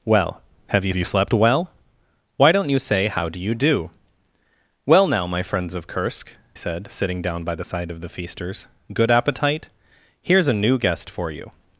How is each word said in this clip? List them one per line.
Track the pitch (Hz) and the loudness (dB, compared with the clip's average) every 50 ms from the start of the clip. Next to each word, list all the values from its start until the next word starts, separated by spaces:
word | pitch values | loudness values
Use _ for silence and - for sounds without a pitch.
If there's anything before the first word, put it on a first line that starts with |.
| _ | _
"Well, | 110 110 101 87 82 85 - _ _ _ _ _ | 4 4 4 4 0 -4 -12 _ _ _ _ _
have | - 107 101 95 | 0 0 0 2
you | 95 90 | 0 -2
you | 92 85 | -2 -2
slept | - - 98 101 - | 0 2 0 2 2
well? | 131 104 107 113 127 156 185 - _ _ _ _ _ _ _ _ _ _ _ _ _ | 2 4 4 4 2 2 -2 -6 _ _ _ _ _ _ _ _ _ _ _ _ _
Why | - 135 156 | 4 4 6
don't | 175 202 190 | 6 4 0
you | 147 139 | 2 0
say | 135 - - 107 95 98 | 0 0 0 0 0 0
how | 107 - 90 85 85 | 0 -2 -2 -4 -4
do | 85 90 | -4 -4
you | 90 101 113 | -4 -4 -2
do? | 113 135 160 147 95 82 82 _ _ _ _ _ _ _ _ _ _ _ _ _ _ _ _ _ _ _ | 0 2 2 2 0 -2 -6 _ _ _ _ _ _ _ _ _ _ _ _ _ _ _ _ _ _ _
Well, | 131 156 185 196 | 6 6 6 6
now | 170 123 95 90 | 4 2 0 0
my | 90 90 87 | 0 -2 -2
friends | 92 - - 92 90 87 90 | -2 -2 -2 -4 -4 -4 -6
of | 90 82 | -8 -8
Kursk," | - - 92 90 - - - - - - - _ _ _ | -6 -6 -4 -4 -4 -4 -8 -12 -16 -20 -20 _ _ _
said, | - - 90 85 87 101 - | -8 -6 -6 -6 -6 -8 -10
sitting | - - - 90 90 90 | -4 -4 -4 -2 -2 -2
down | 87 90 85 85 | -4 -4 -4 -4
by | 82 85 85 | -4 -4 -6
the | 80 | -6
side | 87 - - 87 87 82 | -6 -6 -6 -6 -6 -6
of | 85 82 | -8 -10
the | 85 90 | -10 -12
feasters, | - - 87 85 - - 90 90 101 - - _ _ _ _ _ | -10 -10 -10 -10 -8 -8 -8 -8 -8 -10 -12 _ _ _ _ _
"good | 110 - 113 113 | 0 0 2 4
appetite? | 120 120 - - 135 - - 143 147 156 - _ _ _ _ _ _ _ _ _ _ _ | 4 2 2 0 -2 0 -2 -2 -2 -4 -10 _ _ _ _ _ _ _ _ _ _ _
Here's | _ - 185 190 170 | _ 2 2 4 4
a | 139 | 2
new | 117 104 101 113 131 123 | 2 2 2 2 2 2
guest | - 95 85 - - - | 2 0 -2 -2 -8 -12
for | - - 87 82 | -8 -6 -6 -6
you." | 78 76 92 - - _ _ _ _ | -6 -10 -12 -14 -18 _ _ _ _